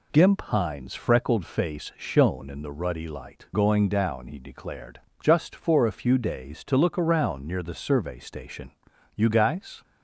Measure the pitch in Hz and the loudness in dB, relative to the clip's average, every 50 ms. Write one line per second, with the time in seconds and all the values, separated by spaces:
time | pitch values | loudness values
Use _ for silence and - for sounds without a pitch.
0 | _ _ - 147 175 196 196 - - - - 104 90 78 71 71 65 64 - - | _ _ 4 6 6 6 4 2 -2 -2 0 0 0 -2 -6 -8 -10 -12 -14 -8
1 | - - 120 120 - - 120 107 85 - - - 95 82 76 73 - - - - | 2 2 2 4 4 2 0 0 0 -4 -4 -2 -2 -2 -4 -8 -10 -14 -14 -14
2 | - - - 147 139 101 80 - - 71 69 69 73 73 71 73 87 90 85 80 | -14 0 4 4 4 4 2 -2 -10 -12 -10 -8 -8 -8 -6 -4 -2 -2 -2 -4
3 | 82 80 76 73 67 71 - _ - _ - 107 101 104 107 104 104 92 98 101 | -6 -8 -8 -10 -12 -14 -18 _ -18 _ 0 2 2 4 4 4 2 2 2 0
4 | 98 85 67 65 64 67 69 69 64 - - - - 87 73 65 62 60 62 - | 0 0 -4 -6 -10 -12 -12 -12 -12 -14 -16 -10 -10 -10 -10 -10 -12 -16 -18 -20
5 | _ _ _ _ - 147 165 170 - - - - - - 160 147 123 110 - - | _ _ _ _ 4 4 4 4 2 -10 -18 -6 0 2 4 4 4 2 0 -2
6 | - 123 131 131 113 92 76 65 65 69 76 - - - 139 131 160 170 - 180 | 0 0 0 2 0 -4 -6 -6 -10 -12 -14 -14 -4 0 2 2 2 2 0 -2
7 | 170 160 165 160 143 95 73 69 67 80 90 92 85 80 80 - - - 139 123 | 0 0 2 2 0 -2 -2 -4 -6 -4 -4 -4 -4 -6 -8 -10 -2 0 0 2
8 | 85 76 64 - - - - 69 65 67 - - 67 67 _ _ _ _ _ _ | 0 -2 -10 -12 -16 -14 -12 -12 -12 -12 -14 -14 -14 -14 _ _ _ _ _ _
9 | _ _ _ - 107 113 107 110 107 117 151 196 - - - - _ _ _ _ | _ _ _ 0 0 2 4 4 2 2 0 -4 -10 -14 -20 -20 _ _ _ _